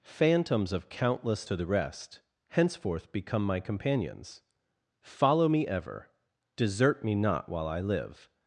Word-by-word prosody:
Phantoms 155 - +2
of 90 - -4
countless 120 -3 -1
to 100 - -4
the 90 -1 -4
rest 100 0 -3 0.3
henceforth 170 - 0
become 105 +1 -2
my 95 -2 0
companions, 105 - -4 0.6
Follow 155 +4 +4
me 155 -1 +3
ever 95 -3 -6 0.5
desert 120 +6 +2
me 110 -1 0
not 100 -2 0
while 80 -2 -4
I 80 +3 -4
live. 100 +1 -4
105 Hz, 135 wpm, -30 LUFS, 95-140 Hz, 0.6 s, Follow